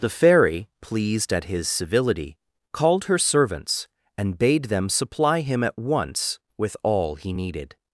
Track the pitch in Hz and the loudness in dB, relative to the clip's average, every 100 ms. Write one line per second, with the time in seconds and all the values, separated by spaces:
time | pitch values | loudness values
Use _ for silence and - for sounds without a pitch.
0 | 117 - 165 175 92 82 104 _ - 110 | -4 4 6 6 4 0 -10 _ -6 -2
1 | 107 110 - 90 90 90 80 - 82 110 | 0 -2 -2 -4 -2 -4 -4 -4 0 0
2 | 123 85 71 - _ _ _ - 160 185 | 0 -2 -6 -14 _ _ _ 0 2 2
3 | - 180 - 147 127 78 - - - _ | 0 0 2 2 2 -2 -6 -6 -8 _
4 | _ - 101 87 120 151 123 101 95 - | _ -4 -4 2 2 2 0 0 0 -2
5 | 135 - 151 165 139 127 117 - 120 147 | -2 0 2 2 0 0 0 -2 -2 -2
6 | 76 - - - _ - 104 - 107 104 | -2 -6 -6 -8 _ -4 -4 -2 0 2
7 | 80 76 98 92 92 80 69 - _ | 0 -4 -6 -4 -6 -8 -12 -18 _